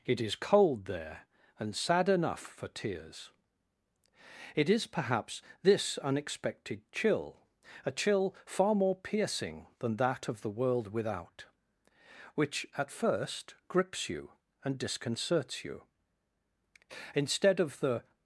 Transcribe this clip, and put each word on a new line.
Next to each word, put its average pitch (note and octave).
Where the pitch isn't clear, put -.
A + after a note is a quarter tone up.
It B2+
is A2
cold D3+
there D#2+
and G#2+
sad F3
enough E3+
for -
tears. D#2+
It D3+
is A3+
perhaps A#2+
this -
unexpected C3+
chill, A2+
a C#3
chill F#3+
far G#3
more F#3+
piercing F#2+
than A2+
that B2
of B2
the A2+
world A#2+
without, G#2
which -
at C#3
first -
grips -
you C#2+
and C#3
disconcerts -
you. -
Instead F3
of D#3
the B2